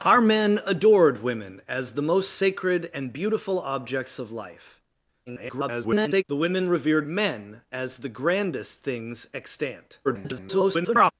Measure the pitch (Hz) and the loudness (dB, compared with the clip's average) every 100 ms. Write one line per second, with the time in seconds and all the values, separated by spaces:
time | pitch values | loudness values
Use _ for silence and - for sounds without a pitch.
0 | 196 240 220 214 208 208 190 175 214 208 | 6 6 6 6 4 2 0 4 6 8
1 | 156 120 120 113 98 95 - 127 123 117 | 6 4 -4 -4 -8 -16 -8 -6 -4 -4
2 | 151 190 185 - 196 190 185 180 175 143 | 0 0 0 0 0 0 -2 -2 -4 -8
3 | 135 131 202 214 - 185 135 135 117 135 | -8 -6 -2 -2 -2 -4 -2 -6 -4 -6
4 | 123 - 113 113 95 80 - - _ _ | -6 -10 -8 -10 -12 -16 -20 -20 _ _
5 | _ _ - 123 123 127 139 120 107 208 | _ _ -16 -14 -10 -6 -4 -2 2 2
6 | 214 190 190 143 170 185 180 170 135 156 | 4 0 0 0 0 0 2 2 4 2
7 | 147 180 208 117 101 110 _ 127 131 123 | 2 -2 -2 -2 -10 -18 _ -8 -6 -6
8 | 135 110 151 190 202 131 104 - 143 123 | -10 -4 -2 0 -2 -4 -6 -8 -6 -6
9 | 113 117 - 135 - - 143 95 _ - | -8 -10 -10 -10 -8 -6 -6 -8 _ -4
10 | 139 101 117 131 - 190 190 170 180 233 | -4 -4 -8 -10 -2 2 2 2 0 2
11 | 185 | 4